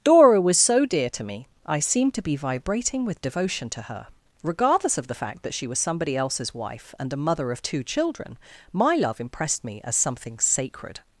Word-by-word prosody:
Dora 285 - +9
was 180 -1 +4
so 250 +9 +6
dear 125 - -1
to - - -7
me. 105 +3 -11 0.2
I 150 - -2
seemed 255 - +2
to 225 - -5
be 155 -4 -2
vibrating 195 - -3
with 190 -8 -6
devotion 140 -2 -3
to - - -8
her. - - -12 0.3
Regardless 260 - +2
of - - -5
the - - -7
fact - - -9
that - - -7
she 135 - -5
was 125 +2 -5
somebody 165 -5 -1
else's 130 -2 -3
wife - - -11
and 135 0 -6
a - - -5
mother 145 -3 -2
of 120 - -7
two 145 -5 -4
children, 310 - -4 0.3
my 315 +3 +3
love 110 - -1
impressed 145 +6 -3
me 105 -3 -10
as 120 -1 -2
something 115 -2 -1
sacred. 130 +2 0
150 Hz, 205 wpm, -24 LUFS, -, 0.3 s, Dora